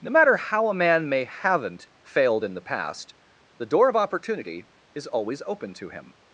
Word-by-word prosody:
No - - -9
matter 320 0 +7
how 215 +1 0
a 210 - 0
man 165 -4 +3
may 135 -2 0
haven't 175 - -2
failed 110 0 +1
in 95 - -5
the 90 - -11
past, - - -7 0.4
the 120 - -8
door 260 - +5
of 230 - +1
opportunity 190 - -4 0.3
is 145 - -10
always 110 +6 -5
open 205 - -8
to - - -14
him. - - -17
170 Hz, 190 wpm, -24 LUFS, -, 0.4 s, matter